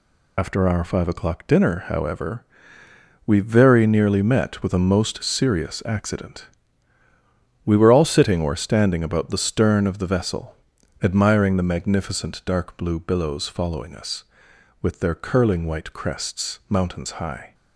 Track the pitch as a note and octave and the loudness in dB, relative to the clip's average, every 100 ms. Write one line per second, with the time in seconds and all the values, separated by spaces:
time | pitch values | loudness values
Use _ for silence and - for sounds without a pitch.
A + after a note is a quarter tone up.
0 | _ _ _ - F#2+ G2+ F#2 F2 E2+ F#2+ | _ _ _ -6 -4 0 0 0 -2 -2
1 | E2+ E2+ E2+ E2+ - D#3+ E3 F2 - E2 | -2 -4 -6 -6 0 2 2 -2 -4 -4
2 | D2+ F2 - A2+ _ _ - - - - | -4 -6 -8 -8 _ _ -20 -20 -20 -20
3 | _ _ - G2+ G#2+ A2+ C3 A#2+ A2 G#2+ | _ _ 0 0 4 6 8 6 6 4
4 | G#2 G2+ G2+ B2+ - - F#2+ F#2 F#2 G2 | 4 2 2 0 -2 -6 -2 0 2 2
5 | A2 - - - C3+ F2+ C#2+ - - G#2 | 0 -6 -8 -2 0 0 -4 -10 -8 -8
6 | - - - - - _ _ _ _ _ | -6 -10 -10 -18 -20 _ _ _ _ _
7 | _ _ _ _ _ _ - G#2+ A2 B2+ | _ _ _ _ _ _ 2 6 8 6
8 | D#3+ - - F2 D2+ C#2+ - A2 G#2 E2+ | 6 2 2 2 -2 -4 -2 2 2 0
9 | D#2+ E2+ - G2+ - - G#2+ G#2 G2+ G2 | -2 -4 -4 -6 -4 2 2 4 0 -2
10 | F2+ F#2 - - - _ _ _ _ _ | -4 -4 -4 -10 -12 _ _ _ _ _
11 | G2 G2 G2+ G#2+ G2 F#2+ F2+ F2 G#2 G2 | 0 2 4 4 2 0 0 -2 -2 -2
12 | - G2 E2 - - F#2 - - F2 E2 | -4 -8 -8 -10 -4 -4 -4 -8 -6 -6
13 | - F#2 D#2 C#2+ - - F2 D#2 E2 B1 | -4 -4 -2 -6 -8 -6 -6 -6 -10 -16
14 | - - _ _ _ _ _ _ - - | -12 -12 _ _ _ _ _ _ -6 -2
15 | F2+ D#2+ - B2+ A2+ F2 E2 D#2 - - | -4 -4 -2 2 2 0 -4 -6 -10 -10
16 | - - - - - - _ F#2+ F#2 - | -8 -8 -10 -8 -10 -12 _ -2 -2 -6
17 | C2 - E2 B1 - _ _ | -12 -10 -10 -10 -16 _ _